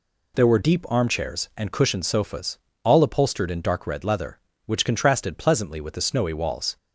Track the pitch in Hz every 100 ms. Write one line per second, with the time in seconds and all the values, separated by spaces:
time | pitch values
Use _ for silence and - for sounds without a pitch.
0 | _ _ _ - 120 113 147 175 - 120
1 | 120 - 65 90 - - 104 - 135 95
2 | - 107 101 71 - - _ _ 110 151
3 | 151 - 139 - 87 87 95 90 - 73
4 | 95 104 73 - _ _ - 110 - 113
5 | 143 131 95 78 - 143 90 78 76 -
6 | - - 90 78 80 62 - - _